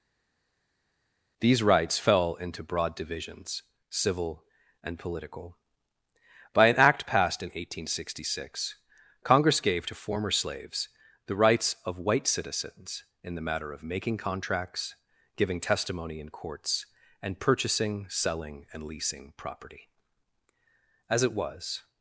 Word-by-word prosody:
These 120 0 +5
rights 105 - +5
fell 85 -2 +4
into 85 -2 -9
broad 85 0 -2
divisions, 80 -1 -7 0.3
civil 85 -3 -2 0.4
and 85 0 -8
political. 85 0 -9 1.0
By 110 - +10
an 120 - +5
act 140 +1 +8
passed - - +2
in - - -8
eighteen - - -8
sixty - - -3
six, - - -5 0.5
Congress 145 +3 +7
gave 85 -2 0
to - - -5
former 105 -1 -4
slaves - - -1 0.4
the 100 - -3
rights 110 +1 +5
of 90 0 -5
white 85 - +1
citizens - - -2 0.2
in 90 -1 -8
the 80 - -8
matter 80 -2 -4
of 70 - -14
making 95 +7 -3
contracts, 95 -2 -4 0.4
giving 90 -2 0
testimony 90 -5 -2
in 75 - -13
courts, - - -4 0.4
and - - -6
purchasing, 105 -2 +1
selling, 75 -3 -3
and 80 -1 -10
leasing 75 -1 -5
property. - - -13 1.2
As 120 +2 +3
it 125 - +3
was 105 - -5
90 Hz, 125 wpm, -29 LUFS, 80-105 Hz, 1.2 s, By